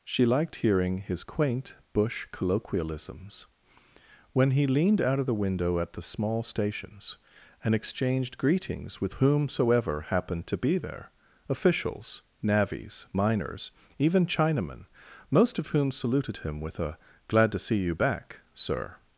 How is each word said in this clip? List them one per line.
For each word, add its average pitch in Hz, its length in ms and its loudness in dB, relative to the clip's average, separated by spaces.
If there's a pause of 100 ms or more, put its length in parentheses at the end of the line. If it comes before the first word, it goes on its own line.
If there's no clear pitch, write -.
She - 220 2
liked 131 320 0
hearing 92 420 2
his 95 240 -4
quaint 135 540 -2 (180)
Bush - 380 -2
colloquialisms, 87 1160 -4 (840)
when 131 180 4
he 139 160 4
leaned 165 340 4
out 135 180 2
of 135 60 -2
the 127 100 0
window 90 440 2
at 85 140 -4
the 87 100 -10
small 113 400 -4
stations - 760 -6 (460)
and 110 120 4
exchanged 127 640 -2
greetings 90 640 -2
with 98 140 -2
whomsoever 120 880 2
happened 87 440 -2
to 101 100 -2
be 156 200 0
there - 340 -8 (380)
officials, - 720 -2 (220)
navvies, 104 680 0
miners, 101 600 -2 (260)
even 170 300 4
Chinamen 110 580 0 (460)
most 202 280 4
of 156 100 -6
whom 143 220 2
saluted 131 480 -2
him 76 220 -6
with 78 180 -8
a 78 180 -4 (300)
'Glad 110 240 6
to 101 80 -2
see 107 220 0
you 85 140 0
back, - 460 -4 (120)
sir!' - 460 -6 (180)